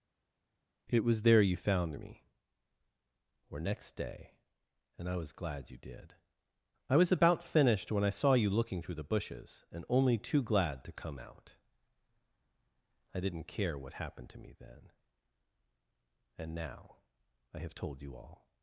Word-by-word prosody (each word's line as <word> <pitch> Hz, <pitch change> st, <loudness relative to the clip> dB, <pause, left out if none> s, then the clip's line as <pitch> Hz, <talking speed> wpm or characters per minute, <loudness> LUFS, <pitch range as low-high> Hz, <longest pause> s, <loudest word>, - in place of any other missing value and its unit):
It 115 Hz, -2 st, +3 dB
was 115 Hz, -2 st, +3 dB
there 115 Hz, -1 st, +8 dB
you 95 Hz, -2 st, +3 dB
found 90 Hz, -5 st, -1 dB
me -, -, -15 dB, 1.3 s
or -, -, -8 dB
next -, -, -4 dB
day, -, -, -9 dB, 0.6 s
and 85 Hz, -, -9 dB
I 90 Hz, 0 st, -2 dB
was 80 Hz, -4 st, -6 dB
glad 75 Hz, -8 st, -8 dB
you -, -, -13 dB
did. 65 Hz, -1 st, -16 dB, 0.7 s
I 135 Hz, -, +5 dB
was 180 Hz, +2 st, +6 dB
about 170 Hz, 0 st, +5 dB
finished 120 Hz, -, +3 dB
when 100 Hz, -1 st, +1 dB
I 100 Hz, -, +3 dB
saw 135 Hz, +7 st, +3 dB
you 115 Hz, -5 st, +5 dB
looking 100 Hz, -3 st, -1 dB
through 85 Hz, +1 st, -8 dB
the 75 Hz, -1 st, -8 dB
bushes 100 Hz, -, -4 dB
and 85 Hz, +1 st, -10 dB
only 125 Hz, -1 st, +4 dB
too 145 Hz, +7 st, 0 dB
glad 90 Hz, -, 0 dB
to -, -, -12 dB
come 75 Hz, -5 st, -9 dB
out. 60 Hz, -, -17 dB, 1.6 s
I 90 Hz, -, -4 dB
didn't 85 Hz, -4 st, -4 dB
care 90 Hz, -9 st, -3 dB
what 65 Hz, -1 st, -12 dB
happened 60 Hz, -, -10 dB
to -, -, -16 dB
me -, -, -18 dB
then. -, -, -20 dB, 1.5 s
And 80 Hz, 0 st, -8 dB
now, 80 Hz, -2 st, -9 dB, 0.6 s
I -, -, -10 dB
have -, -, -9 dB
told 70 Hz, -1 st, -8 dB
you 70 Hz, -3 st, -12 dB
all." -, -, -19 dB
90 Hz, 160 wpm, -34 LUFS, 80-115 Hz, 1.6 s, there